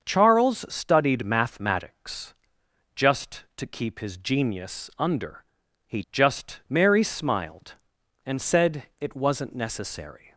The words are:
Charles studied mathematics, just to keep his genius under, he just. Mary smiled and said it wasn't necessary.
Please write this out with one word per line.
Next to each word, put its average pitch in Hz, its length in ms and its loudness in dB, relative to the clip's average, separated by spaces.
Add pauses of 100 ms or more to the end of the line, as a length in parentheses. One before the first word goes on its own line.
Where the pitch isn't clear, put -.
Charles 226 600 4
studied 143 580 2
mathematics, 104 1080 -2 (640)
just - 500 2 (120)
to - 80 -8
keep - 340 -6
his 98 180 -8
genius 101 800 -4
under, 123 460 -4 (440)
he 110 140 -6 (100)
just. - 580 0
Mary 202 340 4
smiled 92 720 -6 (520)
and 131 160 -6
said 170 420 0 (160)
it 143 160 -8
wasn't 139 400 -4
necessary. 101 680 -10 (100)